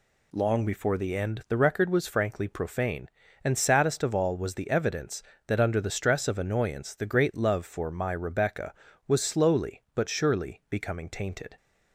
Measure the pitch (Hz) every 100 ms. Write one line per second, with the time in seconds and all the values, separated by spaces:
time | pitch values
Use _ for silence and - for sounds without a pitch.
0 | _ _ _ 101 104 113 107 98 104 95
1 | 95 95 104 110 - 117 143 - 180 180
2 | - 113 104 - 101 - 87 - 123 73
3 | 64 _ _ _ 135 131 - 131 156 -
4 | 131 101 92 90 95 90 95 151 147 85
5 | 67 - - _ - 110 117 113 98 -
6 | 120 143 - 98 92 113 110 69 - -
7 | 107 123 143 - 113 95 82 - 80 85
8 | 92 87 87 90 104 - - - - _
9 | - 139 - 160 156 147 71 - _ -
10 | 113 - 151 104 69 - _ 104 - 90
11 | 82 - 98 90 - - _ _ _